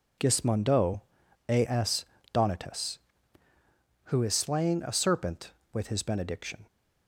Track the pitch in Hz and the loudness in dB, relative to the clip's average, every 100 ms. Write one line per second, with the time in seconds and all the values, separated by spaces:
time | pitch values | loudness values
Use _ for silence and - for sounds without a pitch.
0 | _ _ 135 - 123 107 107 135 90 101 | _ _ 0 2 2 2 4 4 4 0
1 | _ _ _ _ - 120 120 120 113 - | _ _ _ _ 0 2 2 0 0 -4
2 | - _ _ 117 110 87 - - - - | -8 _ _ 2 2 0 -8 -8 -8 -10
3 | _ _ _ - _ _ _ _ _ _ | _ _ _ -20 _ _ _ _ _ _
4 | - 131 113 - - 151 165 170 131 - | -2 0 2 0 -2 0 0 0 -2 -2
5 | - 175 87 82 - _ _ 110 101 107 | 0 0 -2 -6 -14 _ _ -6 -4 -4
6 | - 101 87 85 - - 107 _ _ _ | -2 -4 -4 -6 -8 -14 -18 _ _ _